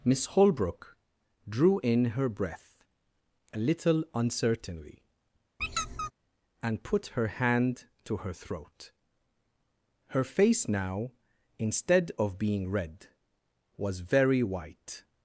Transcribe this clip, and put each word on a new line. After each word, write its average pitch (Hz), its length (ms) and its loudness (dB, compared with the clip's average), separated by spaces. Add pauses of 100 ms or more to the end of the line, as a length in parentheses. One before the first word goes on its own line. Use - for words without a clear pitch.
Miss 127 220 2
Holbrook 147 720 2 (500)
drew 147 340 4
in 117 360 2
her 135 100 0
breath 101 520 -6 (720)
a 110 60 -6
little 160 440 2 (120)
uncertainly, 113 880 -2 (1600)
and 110 180 -4
put - 260 -2
her 113 200 -2
hand 123 580 0 (200)
to 104 120 -4
her 92 160 -8
throat. - 560 -12 (1160)
Her 131 160 -2
face 214 440 2
now, 98 440 -2 (480)
instead 165 580 0
of 98 220 -2
being 101 300 -2
red, 87 380 -6 (680)
was 98 220 -4
very 131 460 4
white. 90 580 -10 (220)